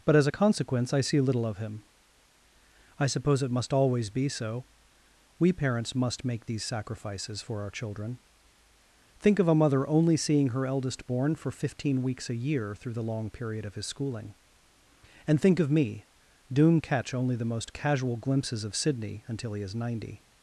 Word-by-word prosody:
But 155 - +6
as 150 -1 +7
a - - +3
consequence 145 - +2
I 140 - +4
see 140 +3 +3
little 130 -3 +2
of 110 -3 -4
him. 110 0 -9 1.2
I 145 - +3
suppose 140 +2 +2
it 135 - -2
must 125 0 -1
always 125 -5 +3
be 130 +7 -1
so; 120 0 -5 0.7
we 175 +2 +6
parents 130 - -1
must 125 -2 -1
make 120 -3 -4
these 110 -3 -5
sacrifices 105 -1 -7
for 110 -3 -7
our 100 -1 -8
children. 105 +3 -8 1.0
Think 210 -1 +5
of 190 -4 +5
a 160 - +7
mother 140 -3 +4
only 160 +1 +5
seeing 145 -3 +3
her 130 +2 -2
eldest 130 -1 -3
born 130 +5 0
for 135 - -6
fifteen 140 0 -2
weeks 130 0 -4
a 125 - -3
year 115 -5 -3
through 120 +4 -9
the 120 0 -5
long 110 -1 -4
period 110 +3 -8
of 100 - -11
his 105 -2 -6
schooling; 115 -8 -6 0.9
and 150 0 +4
think 185 -2 +6
of 155 -5 +2
me, 110 -10 +1 0.5
doomed 155 +3 +6
catch 140 -5 -1
only 125 0 0
the 120 0 -4
most 115 -1 -4
casual 130 -5 0
glimpses 125 -2 -1
of 105 -3 -6
Sidney 110 -9 -2
until 115 -1 -7
he 105 - -6
is 100 0 -8
ninety. 115 -1 -6
125 Hz, 185 wpm, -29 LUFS, 110-140 Hz, 1.2 s, as